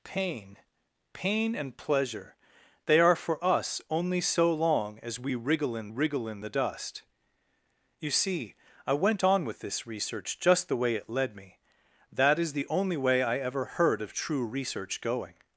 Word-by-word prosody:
Pain, 155 - -5 0.6
pain 220 +4 0
and 135 - -6
pleasure, 135 -6 -2 0.5
they 155 +1 +7
are 170 +1 +8
for 165 0 -4
us 185 0 +1
only 180 +3 0
so 170 -1 +4
long 155 -10 0
as 120 0 -5
we 130 +1 -3
wriggle 140 +1 0
in 110 -2 -7
wriggle 130 +2 -2
in 105 -2 -8
the 110 - -7
dust. - - -3 1.0
"You 150 - -5
see, 170 - +1 0.3
I - - +1
went 200 +7 +2
on 190 -2 +4
with - - -7
this - - -4
research 110 -2 -4
just 180 +1 +4
the - - +1
way 120 -1 +1
it 105 - -6
led 130 -2 -1
me. 95 -4 -19 0.5
That 145 +4 +4
is 165 -3 -1
the 145 -1 -3
only 185 -3 0
way 130 -1 +3
I 120 +1 0
ever 130 0 -3
heard 170 -6 +2
of 105 - -7
true 140 -6 -2
research 130 +3 -4
going. - - -4
140 Hz, 175 wpm, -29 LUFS, 115-170 Hz, 1.0 s, are